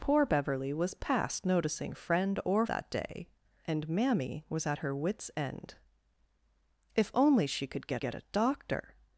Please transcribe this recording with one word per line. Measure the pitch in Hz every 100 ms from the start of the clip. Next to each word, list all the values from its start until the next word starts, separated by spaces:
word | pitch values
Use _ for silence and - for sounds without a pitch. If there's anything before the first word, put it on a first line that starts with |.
Poor | - 302
Beverly | 285 147 143 135 135
was | 147 180
past | - - 247 - -
noticing | 185 185 156 - 147
friend | 139 - 175 196 196
or | - 202 226
that | - -
day, | 101 - - - _ _ _
and | - 156 151
Mammy | 170 262 208 127 151 -
was | 156
at | 156 147
her | 143
wits' | 139 160 220 -
end. | - 135 - - - _ _ _ _ _ _ _ _ _ _ _
If | - 208
only | - 294 262 143
she | - 135
could | 135
get | - 123
get | 123
a | - -
doctor! | 202 233 277 - - - - _